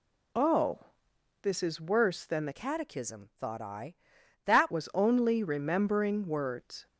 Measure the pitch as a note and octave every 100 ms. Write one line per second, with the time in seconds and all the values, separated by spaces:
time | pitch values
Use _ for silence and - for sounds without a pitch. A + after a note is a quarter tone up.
0 | _ _ _ A3+ D4+ C4 G#2 - - _
1 | _ _ _ _ G3+ F#3 F3 D#3+ D#3+ A3
2 | G#3+ E3+ - D#3 D3+ - B3+ D#4+ D#4 C#3+
3 | A2+ A2 G2+ _ B2 A2+ G#2 G2+ C3 -
4 | _ _ _ _ - A#3 D#4+ E3 - -
5 | G#3+ B3 A#3 A3+ F#3+ D3 C#3+ F3+ G#3 G#3
6 | G#3 G#3 F#3 D3+ C3+ A#2+ _ - -